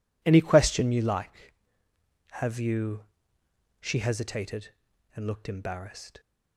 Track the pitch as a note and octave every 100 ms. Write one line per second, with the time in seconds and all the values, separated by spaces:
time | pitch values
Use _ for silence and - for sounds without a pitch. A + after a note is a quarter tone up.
0 | _ _ - D#3+ D#3 D#3 - - B2 A#2+
1 | A2+ F#2+ - - - _ _ _ _ _
2 | _ _ _ - B2+ A#2+ A#2 A2+ A2 G#2+
3 | - _ _ _ _ _ _ _ - B2+
4 | A2 A2 A#2 A2+ G2 A2 - _ _ _
5 | _ - G#2+ G#2 - G2 G2 F#2 F#2+ -
6 | - - _ _ _